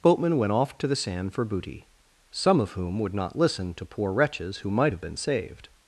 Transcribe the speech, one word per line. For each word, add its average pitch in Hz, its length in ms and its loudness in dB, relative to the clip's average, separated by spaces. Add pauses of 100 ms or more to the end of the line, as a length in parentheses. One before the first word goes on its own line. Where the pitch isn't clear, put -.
Boatmen 170 360 6
went 104 140 4
off 123 280 2
to 147 80 -2
the 135 80 2
sand 92 380 -4
for 123 120 -2
booty, 92 420 -6 (440)
some 190 280 4
of 101 120 0
whom 92 280 -4
would 98 140 -2
not 98 240 -4
listen 95 380 0
to - 100 -10
poor 101 260 -4
wretches 98 480 -2
who 101 120 -4
might 123 220 2
have 87 100 -8
been 85 160 -10
saved. - 520 -6 (200)